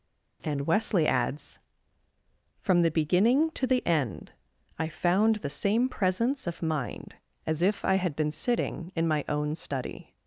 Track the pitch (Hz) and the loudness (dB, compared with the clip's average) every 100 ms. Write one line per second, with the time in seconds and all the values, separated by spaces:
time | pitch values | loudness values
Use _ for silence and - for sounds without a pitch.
0 | _ _ _ _ 151 143 147 190 - 190 | _ _ _ _ -4 -2 2 0 2 2
1 | 156 131 123 147 - - _ _ _ _ | 2 2 0 -4 -12 -16 _ _ _ _
2 | _ _ _ _ _ _ - 175 170 160 | _ _ _ _ _ _ 2 4 4 2
3 | 151 180 220 269 320 - 247 254 - 160 | 2 2 4 4 0 -2 0 0 2 0
4 | 120 78 - - _ _ _ - 160 - | 0 -6 -12 -20 _ _ _ -6 -6 0
5 | 175 185 220 214 139 - 196 220 254 - | 0 4 2 2 -2 -2 0 2 0 0
6 | 190 185 240 285 - - 160 156 117 50 | 0 2 0 0 -4 -2 -2 -2 -2 -8
7 | - - _ _ - 151 180 - - 190 | -12 -16 _ _ -4 0 0 0 0 0
8 | 175 143 151 - - 226 135 - 165 - | 0 0 -2 0 0 0 -2 -4 -6 -2
9 | 165 151 - 147 147 156 - 135 - - | 0 0 0 -2 0 -4 -2 -4 -4 -8
10 | - _ | -14 _